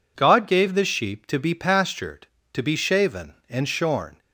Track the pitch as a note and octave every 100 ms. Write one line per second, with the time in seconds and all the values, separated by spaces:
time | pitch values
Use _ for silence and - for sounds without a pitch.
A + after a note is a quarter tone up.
0 | _ - C#3 A3+ G3+ F#3 G3 F#3+ F#3+ -
1 | G2+ G2+ - C#3+ D3+ E3 F3+ F#3+ F#3+ -
2 | E2+ D2 - _ _ - B2+ D#3 - F#3+
3 | G3+ F#2+ E2+ _ _ B2 C#3 - E3 C3
4 | D2+ - _